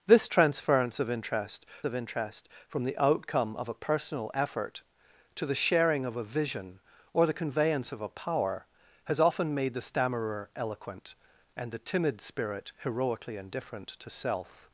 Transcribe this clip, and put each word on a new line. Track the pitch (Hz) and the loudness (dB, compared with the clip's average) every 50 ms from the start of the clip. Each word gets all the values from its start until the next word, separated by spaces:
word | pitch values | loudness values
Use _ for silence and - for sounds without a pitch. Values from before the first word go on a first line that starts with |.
| _ | _
This | - 226 220 - | 10 8 8 8
transference | - - 190 165 147 139 - - - 143 131 123 120 110 - | 4 6 6 6 6 4 0 2 4 4 4 4 2 0 -2
of | 131 110 | -2 -2
interest | 120 117 107 - - 110 101 101 - - - - - - - | -2 -4 -2 -2 -2 -2 -2 -4 -10 -12 -12 -16 -16 -6 -6
of | 139 113 | -4 -4
interest | 127 117 110 - 123 110 104 - - - - - - - _ | -4 -6 -4 -4 -4 -4 -4 -6 -14 -16 -16 -20 -20 -20 _
from | - 139 123 | -4 -2 -2
the | 127 - - | -2 0 2
outcome | 143 143 156 165 - - - 143 113 110 110 | 4 4 4 2 0 -2 0 0 0 0 -2
of | - 120 113 | -6 -6 -6
a | 107 | -8
personal | _ - - 156 151 - - 156 127 110 - - | _ 0 0 0 0 0 -4 -4 -4 -6 -2 0
effort | 135 143 - - 117 104 107 _ - _ _ _ _ _ _ _ _ _ _ _ | -2 -2 0 -2 -4 -4 -4 _ -16 _ _ _ _ _ _ _ _ _ _ _
to | - 160 | -6 -2
the | 139 139 | -2 0
sharing | - - - 180 165 165 165 156 139 131 | 0 2 4 4 4 4 4 2 0 -2
of | 123 113 | -2 -4
a | 120 110 | -6 -8
vision | 104 120 151 151 139 - 113 95 92 90 95 _ _ - - _ _ | -2 -2 -2 -2 0 -4 -6 -8 -10 -16 -18 _ _ -20 -20 _ _
or | _ 165 170 | _ 4 4
the | 156 | 4
conveyance | 143 - 175 151 127 156 151 160 156 135 120 - | 2 -2 -4 -2 2 2 2 4 2 0 -2 -4
of | 131 107 | -6 -6
a | 107 98 | -6 -8
power | _ - - 175 165 147 101 95 95 92 - _ _ _ _ _ _ _ _ | _ -8 -6 -2 0 0 0 0 -2 -4 -10 _ _ _ _ _ _ _ _
has | - 151 139 | -4 2 4
often | 160 170 - - 175 156 147 | 4 4 4 2 -2 0 0
made | 139 135 131 120 | 0 0 -2 -2
the | 123 | -4
stammerer | - - - 143 127 127 123 117 113 107 107 104 101 - _ | -8 -2 0 0 0 0 0 -2 -2 -4 -4 -6 -8 -10 _
eloquent | - 123 110 107 - - 110 95 95 _ - - _ _ _ _ _ _ _ _ | -6 -4 -4 -4 -6 -8 -12 -12 -12 _ -16 -18 _ _ _ _ _ _ _ _
and | - 123 117 | -8 -8 -6
the | 110 113 | -8 -8
timid | _ - - 180 170 151 - 101 | _ -2 0 2 2 2 0 -2
spirit | - - - - 117 107 101 98 - - _ - | -10 -6 -4 -2 -2 -2 -4 -6 -8 -12 _ -6
heroically | - 135 113 120 131 127 117 - - - 110 | -6 -4 0 0 0 0 0 -4 -6 -8 -8
indifferent | 101 95 95 - 127 - - - 104 95 - - _ | -8 -8 -6 -8 -8 -8 -8 -12 -12 -12 -14 -14 _
to | - - | -10 -8
self. | - - - 127 107 90 90 - - - - - | -6 -4 -2 -2 -2 -2 -4 -10 -18 -20 -20 -20